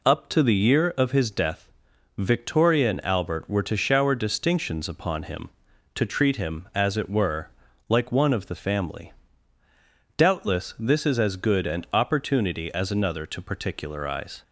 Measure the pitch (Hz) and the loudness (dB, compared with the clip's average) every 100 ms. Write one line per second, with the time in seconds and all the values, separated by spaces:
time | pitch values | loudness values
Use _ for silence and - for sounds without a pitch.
0 | 131 147 _ 170 131 98 110 143 175 151 | 4 2 _ 2 4 4 4 4 2 0
1 | 127 139 117 - 80 - _ _ _ _ | 0 2 0 0 -2 -4 _ _ _ _
2 | _ - 98 120 - 156 170 156 120 82 | _ -6 0 0 0 2 4 4 2 0
3 | - 92 87 82 - 101 98 107 - 139 | 0 0 0 -6 -2 -2 0 -4 0 2
4 | 139 127 107 - 170 175 - 80 80 82 | 2 0 -2 -2 -2 -2 -2 -6 -6 -6
5 | 85 80 82 78 80 _ _ _ _ - | -4 -4 -6 -10 -10 _ _ _ _ -4
6 | 110 - 143 135 85 80 90 98 101 104 | -4 0 0 0 -4 -6 -6 -2 0 -2
7 | 95 104 92 78 76 _ _ _ _ 117 | -2 0 0 -2 -8 _ _ _ _ 0
8 | 117 123 147 117 - 87 - 101 85 - | 2 0 2 0 -4 -6 -2 -2 -2 -8
9 | 87 - _ _ _ _ _ _ _ _ | -16 -20 _ _ _ _ _ _ _ _
10 | _ - 165 190 107 90 - - 113 147 | _ 2 4 4 0 0 -2 -6 0 2
11 | 151 120 107 95 110 98 82 85 - 104 | 2 2 2 0 2 2 0 -4 0 0
12 | 120 147 - 135 98 85 82 92 95 104 | 2 -2 0 0 0 -2 -6 -4 -2 0
13 | 95 80 78 - - 95 98 - 73 73 | 0 -2 -8 -10 -8 -6 -6 -6 -8 -6
14 | 71 69 - - _ | -6 -6 -8 -16 _